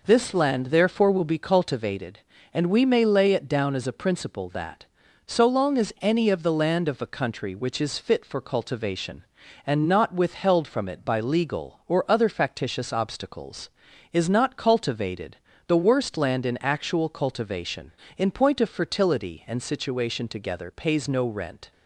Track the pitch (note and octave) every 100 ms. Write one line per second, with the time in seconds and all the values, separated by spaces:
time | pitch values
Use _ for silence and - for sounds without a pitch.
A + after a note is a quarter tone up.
0 | - A#3+ - F#3 C#3+ C3 B2+ D#3+ F3+ -
1 | G3+ F#3+ D#3 D#3+ - F#3 F3 A#2+ G#2+ G2
2 | F2+ F#2+ _ - - D3+ F3 G#3+ C4 A#3+
3 | A3+ G3+ G3 F#3+ C3 C#3+ C#3 C3+ B2+ -
4 | F#3+ F3+ A#2+ - F2+ F2+ E2 - - _
5 | _ _ - - A#3+ C4 C#4 C4+ G#3 -
6 | G3 A3+ A3 F#3 E3 D#3 D#3 E3+ D#3+ B2+
7 | A#2+ - A#2+ - G2+ F#2+ B2+ - D3 -
8 | - A3 - C#3 - B2 - A#2+ G#2+ F#2
9 | - C#2 _ _ - - - D3 D#3 G3
10 | A3+ F3+ F3 - G3 F3 D3+ A#2+ F#2+ E2
11 | - A2+ A#2 E3 D#3 F#2 C#2 - - F3+
12 | - G#3+ A3+ - C#3+ - C3 - A#2+ A#2
13 | A2 - F#2+ - C#2 - - _ _ -
14 | _ E3+ E3+ G#3 B3+ - A3+ A3+ - A2
15 | G2 F#2 D2+ - _ _ - E3+ F3+ C4+
16 | - - C#3 C3 B2 A#2+ C3+ D3 - E3+
17 | D#3+ - C3+ - G#2 F#2 E2+ - C#2+ _
18 | - - F#3+ - C4+ C4+ A3 - E3 -
19 | F#3+ C3 F#2+ D#2+ - A#2+ - D3 - B2+
20 | A#2+ - B2 A2 G2+ F2 F2 - E3 D#3
21 | C#3 C3 B2 G#2 E2+ G#2 - _